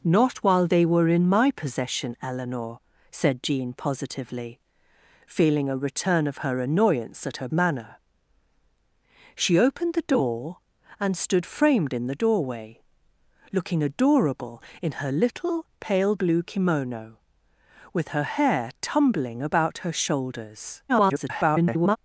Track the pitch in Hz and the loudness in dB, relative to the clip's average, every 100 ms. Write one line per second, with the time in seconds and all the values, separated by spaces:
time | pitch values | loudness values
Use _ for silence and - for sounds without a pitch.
0 | 170 185 254 - 202 185 175 175 170 170 | 2 4 2 2 2 4 4 4 4 4
1 | 165 170 180 202 269 - 143 - 123 - | 4 4 4 4 2 0 -6 -4 -4 -4
2 | 127 120 131 127 127 123 113 117 _ _ | -6 -6 -8 -6 -6 -6 -6 -10 _ _
3 | _ - 160 127 - 135 123 123 143 135 | _ 0 0 0 -2 -2 -2 -4 -4 -4
4 | 135 - 123 123 120 117 _ _ _ _ | -6 -8 -8 -10 -10 -16 _ _ _ _
5 | _ _ _ - 156 151 139 135 139 - | _ _ _ 2 4 4 0 -2 -2 -2
6 | 190 170 147 135 143 127 127 165 220 135 | 0 2 0 -2 -4 -2 0 2 4 2
7 | 113 - - - 127 160 175 139 110 - | -2 -8 -8 -6 -4 0 0 -2 -10 -20
8 | _ _ _ _ _ _ _ _ _ _ | _ _ _ _ _ _ _ _ _ _
9 | _ _ - - - 170 254 - 339 330 | _ _ -20 -6 2 4 2 0 -2 -2
10 | - 277 131 117 139 185 _ _ _ - | 0 0 0 -2 -8 -12 _ _ _ -6
11 | 196 196 - 180 - - 302 254 151 123 | -4 -2 0 0 -2 0 2 4 0 -2
12 | 123 139 226 214 135 117 110 110 _ _ | -4 -2 0 0 -2 -6 -12 -20 _ _
13 | _ _ _ _ - 190 - 165 147 - | _ _ _ _ -6 -4 -2 -2 -2 2
14 | 269 294 156 127 117 117 - - 165 - | 4 4 2 -2 -10 -12 -20 -8 -6 -4
15 | 139 139 240 - 349 339 - _ - 190 | -4 0 0 0 -4 -4 -6 _ -2 0
16 | 196 208 180 165 175 196 180 151 127 117 | 0 0 0 0 -2 -2 0 0 -2 -8
17 | 110 110 _ _ _ _ _ - - 185 | -12 -20 _ _ _ _ _ -20 -6 -6
18 | 151 151 147 - 285 151 117 - - 294 | -2 -2 -2 0 2 2 -4 -10 -2 2
19 | 285 175 127 117 151 175 160 - 175 - | 4 2 -4 -4 0 2 0 -2 -6 -4
20 | - 147 131 123 110 107 - - - 240 | -2 -2 -2 -8 -12 -12 -12 -12 0 4
21 | 196 202 147 - 160 156 170 170 175 214 | 4 2 -6 0 2 2 2 2 0 2